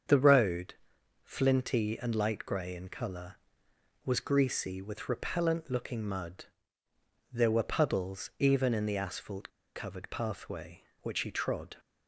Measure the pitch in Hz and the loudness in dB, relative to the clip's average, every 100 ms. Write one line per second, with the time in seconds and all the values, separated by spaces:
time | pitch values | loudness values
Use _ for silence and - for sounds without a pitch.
0 | - 139 143 139 101 87 90 - _ _ | 4 6 8 8 6 0 -6 -16 _ _
1 | _ _ _ - 135 131 127 120 107 113 | _ _ _ 0 4 4 2 0 0 -2
2 | 120 110 107 104 - 98 90 90 92 - | -2 0 0 -2 -4 -4 -4 -8 -10 -6
3 | 113 90 90 - _ _ _ _ _ _ | -6 -6 -10 -16 _ _ _ _ _ _
4 | - 123 - 139 131 - - 95 101 104 | -2 -2 2 2 2 0 -6 -6 -8 -8
5 | - 120 - 175 170 165 - 123 - 117 | -4 -4 -2 0 0 0 -2 -4 -2 -4
6 | 107 95 87 95 - _ _ _ _ _ | -2 -2 -6 -10 -20 _ _ _ _ _
7 | _ _ _ 117 117 113 - - 143 98 | _ _ _ 2 2 4 0 2 2 2
8 | 92 95 - _ 139 135 127 113 107 101 | -2 -8 -12 _ 2 4 2 2 0 0
9 | 95 - - 98 - _ _ - 101 92 | -2 -6 -8 -10 -10 _ _ -10 -8 -8
10 | - - 113 104 - 87 80 87 _ _ | -10 -4 -4 -4 -6 -8 -8 -16 _ _
11 | 117 - 110 - - 95 76 - _ _ | -6 -6 -6 -4 -2 -4 -6 -16 _ _